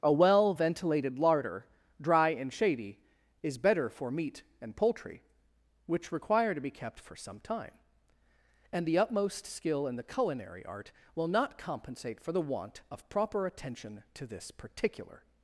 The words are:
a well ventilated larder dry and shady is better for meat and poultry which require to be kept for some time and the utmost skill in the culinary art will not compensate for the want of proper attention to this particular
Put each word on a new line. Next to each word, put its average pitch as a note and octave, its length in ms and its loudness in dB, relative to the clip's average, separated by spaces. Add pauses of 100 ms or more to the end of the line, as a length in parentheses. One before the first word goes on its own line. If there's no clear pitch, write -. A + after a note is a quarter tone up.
a D3+ 80 6
well F#3+ 420 8
ventilated D#3 680 0
larder C3+ 460 2 (340)
dry D#3+ 300 6
and C3+ 240 -4
shady B2+ 480 0 (420)
is C#3 140 -4
better D3 320 4
for B2 220 -6
meat D3+ 320 -6 (180)
and A2+ 140 -12
poultry A3 480 -2 (640)
which E3+ 260 -2
require G#3+ 420 2
to C#3+ 80 -4
be C3 100 -6
kept - 280 -10
for - 160 -18
some G2+ 240 -14
time - 340 -8 (1000)
and F3 140 -2
the E3 120 4
utmost G3+ 480 2
skill C#3+ 420 -2
in B2 80 -4
the A#2+ 80 -8
culinary A#2 600 -4
art G2+ 260 -10 (240)
will E3 120 -2
not A3+ 300 0
compensate B2+ 640 -8
for E3 100 -6
the F3+ 100 0
want A#2 480 -6
of - 200 -14
proper G3+ 360 -2
attention A#2 580 -10 (100)
to C#3 120 -12
this G#2 260 -12
particular - 720 -4 (200)